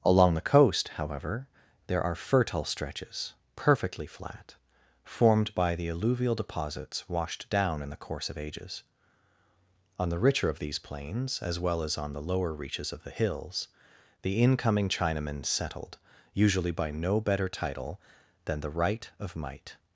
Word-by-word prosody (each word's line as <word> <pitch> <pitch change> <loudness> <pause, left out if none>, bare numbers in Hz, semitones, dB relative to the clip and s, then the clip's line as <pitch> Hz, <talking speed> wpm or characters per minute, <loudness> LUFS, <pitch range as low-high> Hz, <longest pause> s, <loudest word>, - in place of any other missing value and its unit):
Along 90 -1 +8
the 80 - -1
coast, 140 0 +7
however, 80 - -5 0.4
there - - 0
are - - 0
fertile - - +2
stretches, - - -5 0.2
perfectly - - +2
flat, - - -13 0.5
formed 110 -2 +4
by 90 -2 +2
the 85 0 -4
alluvial 120 +8 +1
deposits 80 -9 -5
washed 85 -1 -3
down 95 -8 +1
in 70 - -8
the 75 - -12
course - - -5
of - - -9
ages. 75 0 -8 1.2
On 90 - 0
the 85 - -1
richer 135 +7 +4
of - - -3
these 75 0 -3
plains, 105 - -5
as 85 -1 -2
well 85 -2 0
as 75 0 -1
on 75 -1 -5
the 75 - -7
lower 90 +1 -1
reaches 75 -3 -5
of - - -11
the - - -11
hills, - - -2 0.6
the 95 +5 +1
incoming 115 -6 +4
Chinamen 75 -5 -1
settled, - - -2 0.3
usually 95 -4 +4
by 80 -1 -2
no 90 +8 0
better 100 -3 +1
title 95 - -5 0.5
than 80 -2 -3
the 75 0 -5
right 95 +8 0
of 95 -3 -8
might. 75 -5 -9
90 Hz, 155 wpm, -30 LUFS, 75-105 Hz, 1.2 s, Along